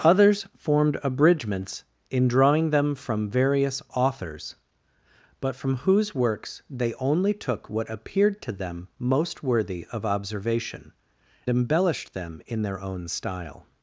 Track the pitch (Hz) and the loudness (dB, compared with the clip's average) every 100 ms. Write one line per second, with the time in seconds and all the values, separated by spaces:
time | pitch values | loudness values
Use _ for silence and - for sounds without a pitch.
0 | 160 185 208 202 - _ - 147 151 147 | 6 8 6 4 -4 _ 0 4 2 2
1 | 139 131 156 170 107 95 95 - _ _ | -4 4 4 4 0 -4 -4 -12 _ _
2 | _ 127 127 123 135 151 160 147 147 139 | _ 2 2 6 4 4 2 2 0 -4
3 | - 107 104 123 131 139 139 - - 127 | -4 -2 0 0 2 2 0 -4 -6 0
4 | 131 127 85 78 - - _ _ _ _ | 0 -2 -10 -10 -14 -18 _ _ _ _
5 | _ _ _ _ 135 131 139 131 185 196 | _ _ _ _ -6 -4 -4 0 2 2
6 | 208 - 123 107 - - _ 127 120 113 | 2 0 0 0 -8 -18 _ -4 -4 -2
7 | 131 160 196 208 - 107 - 107 113 110 | 0 0 0 -2 -4 -6 -4 -4 -4 -8
8 | - 190 208 202 - 95 90 87 92 _ | -4 2 2 0 -8 -6 -6 -8 -12 _
9 | 123 131 170 - 139 117 98 90 - 110 | 0 0 0 -4 0 0 0 -6 -6 -6
10 | 107 101 101 104 107 117 - - - _ | -2 -2 -4 -4 -2 -2 -4 -12 -16 _
11 | _ _ _ _ - 123 120 160 185 139 | _ _ _ _ -2 0 2 2 2 0
12 | - 95 85 80 - 113 104 95 95 92 | -6 -8 -8 -12 -6 -2 -2 -4 -4 -6
13 | 87 - 104 92 80 - _ _ | -6 -6 -6 -6 -8 -12 _ _